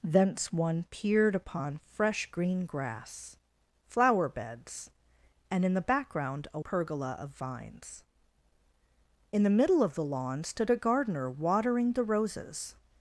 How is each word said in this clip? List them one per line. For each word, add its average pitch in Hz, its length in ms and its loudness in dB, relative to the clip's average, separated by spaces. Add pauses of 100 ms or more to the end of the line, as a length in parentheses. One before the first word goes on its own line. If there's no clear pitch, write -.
Thence 190 480 4
one 165 380 0
peered 214 460 2
upon 147 440 -6
fresh - 520 -2
green 180 340 -2
grass, 127 720 -8 (480)
flower 226 460 4
beds, 117 600 -12 (640)
and 185 140 2
in 185 80 2
the 185 80 2
background 147 720 -2
a 156 60 -6
pergola 156 600 -2
of 139 120 -10
vines. 120 720 -12 (1300)
In 208 100 4
the 202 80 6
middle 294 320 6
of 165 120 2
the 156 100 -2
lawn 135 400 -4
stood - 260 -2
a 240 60 6
gardener 226 520 0
watering 220 640 2
the 247 120 0
roses. - 720 -4 (240)